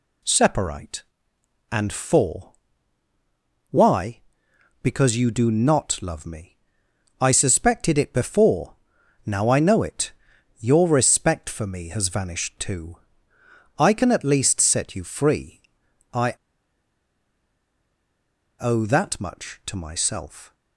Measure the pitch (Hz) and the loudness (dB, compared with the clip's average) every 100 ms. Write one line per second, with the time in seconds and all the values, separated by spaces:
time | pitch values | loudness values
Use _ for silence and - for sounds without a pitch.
0 | _ _ - - - - 90 71 - - | _ _ -4 2 2 2 -4 -6 -12 -16
1 | _ _ _ _ _ _ _ 110 104 - | _ _ _ _ _ _ _ -4 -2 -6
2 | - 165 92 - - _ _ _ _ _ | 2 2 2 -6 -16 _ _ _ _ _
3 | _ _ _ _ _ _ _ 147 220 110 | _ _ _ _ _ _ _ 4 4 4
4 | 98 117 _ _ _ _ _ _ 131 - | -4 -12 _ _ _ _ _ _ -4 2
5 | 135 113 123 110 117 110 127 151 - - | 0 2 0 2 0 2 2 2 0 -6
6 | 90 80 85 80 80 _ _ _ _ _ | -6 -10 -12 -16 -18 _ _ _ _ _
7 | _ _ 131 127 139 - 233 233 - 147 | _ _ 2 2 2 2 2 0 0 0
8 | 131 127 - - 214 90 76 _ _ _ | 0 -2 -2 4 4 2 -6 _ _ _
9 | _ _ - 98 113 135 165 214 85 - | _ _ -6 -2 2 4 4 2 0 -6
10 | - - _ _ _ _ 110 156 180 147 | -10 -10 _ _ _ _ 2 4 4 4
11 | - - 165 160 - - 101 92 82 110 | 2 2 0 -2 -6 -8 -8 -8 -8 -6
12 | 92 107 90 82 - _ - 90 80 90 | -4 -4 -6 -8 -10 _ -8 -8 -10 -18
13 | _ _ _ _ _ - _ - 160 214 | _ _ _ _ _ -20 _ 2 2 4
14 | 247 226 139 143 123 - - 120 - 95 | 2 2 2 2 2 0 0 0 -4 -12
15 | 87 - 147 104 67 _ _ _ _ _ | -12 -2 0 0 -6 _ _ _ _ _
16 | _ 120 120 - _ _ _ _ _ _ | _ -4 -4 -4 _ _ _ _ _ _
17 | _ _ _ _ _ _ _ _ _ _ | _ _ _ _ _ _ _ _ _ _
18 | _ _ _ _ _ _ 120 117 107 143 | _ _ _ _ _ _ -2 -2 2 0
19 | 208 - 90 - - - - 98 78 82 | 0 -8 -10 -10 -16 -14 -10 -10 -8 -6
20 | - 101 73 - - _ _ | -6 -6 -12 -18 -20 _ _